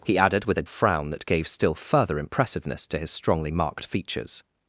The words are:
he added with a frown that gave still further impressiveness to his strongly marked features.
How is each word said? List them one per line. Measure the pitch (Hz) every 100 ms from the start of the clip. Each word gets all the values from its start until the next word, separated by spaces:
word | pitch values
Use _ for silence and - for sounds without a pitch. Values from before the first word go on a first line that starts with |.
he | - 92
added | 95 98
with | 104 87
a |
frown | 87 - 110 80 73
that | 76 -
gave | 85 80
still | - 92
further | 78 - 151 101 73
impressiveness | 73 - 135 - 76 67 -
to | 78
his | 78
strongly | - - 82 76
marked | 85 78 - -
features. | 104 - - 57 - _ _